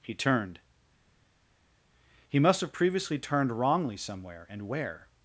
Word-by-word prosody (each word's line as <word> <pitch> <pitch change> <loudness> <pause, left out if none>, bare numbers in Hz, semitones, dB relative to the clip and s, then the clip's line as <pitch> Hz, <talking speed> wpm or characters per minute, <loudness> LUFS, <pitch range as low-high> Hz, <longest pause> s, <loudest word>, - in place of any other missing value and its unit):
He 115 - -10
turned. 110 - 0 1.7
He 140 - +2
must 185 +6 +6
have 180 - -4
previously 180 -3 0
turned 135 -4 -1
wrongly 135 - +1
somewhere 90 -4 -11
and 105 -1 -11
where? - - -6
130 Hz, 125 wpm, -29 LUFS, 100-160 Hz, 1.7 s, must